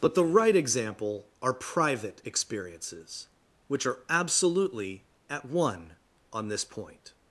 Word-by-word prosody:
But - - +3
the 180 -2 +6
right 220 +5 +6
example 105 - 0
are 130 +1 +2
private 130 - -1
experiences, 85 -4 -5 0.4
which 140 -1 -1
are 125 0 -1
absolutely 170 - +2 0.2
at 145 -1 -6
one 115 - -2 0.4
on 110 -1 -5
this 105 - -2
point. - - -15
125 Hz, 125 wpm, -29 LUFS, 100-165 Hz, 0.4 s, the